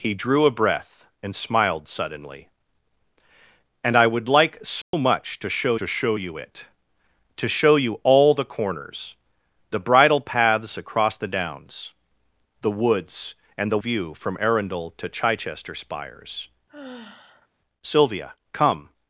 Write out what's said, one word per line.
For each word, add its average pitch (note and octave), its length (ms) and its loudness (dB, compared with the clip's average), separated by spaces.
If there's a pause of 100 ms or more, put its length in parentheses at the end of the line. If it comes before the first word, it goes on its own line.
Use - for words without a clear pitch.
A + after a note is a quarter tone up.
He G#2+ 140 -2
drew C#3 320 2
a C#3 40 4
breath G#2+ 540 -2 (160)
and G2 140 -8
smiled F#2+ 520 0
suddenly. D2 640 -10 (1300)
"And A#2+ 120 0
I A#2 120 8
would A2+ 200 -2
like D3+ 360 4
so - 340 -8
much B2+ 400 0
to G2+ 120 -8
show A#2+ 260 0
to G#2 120 -4
show A2+ 280 -2
you F2+ 240 -6
it, - 300 -16 (680)
to A#2 140 -4
show D3+ 260 6
you B2 280 0
all C#3 320 6
the C3 100 -2
corners, - 680 -8 (560)
the G#2 80 -4
bridle C3+ 420 6
paths A2+ 560 0
across G#2+ 400 -2
the G2 160 -8
downs, D#2+ 640 -8 (640)
the A2 100 0
woods, G#2 640 -2 (220)
and G#2 160 -2
the G#2+ 60 0
view G#2 360 -4
from F#2+ 240 -8
Arundel F#2+ 600 -2
to F2+ 100 -8
Chichester F#2+ 680 -4
spires. - 760 -12 (1300)
Sylvia, A2 520 2 (180)
come!" F#2+ 400 0 (180)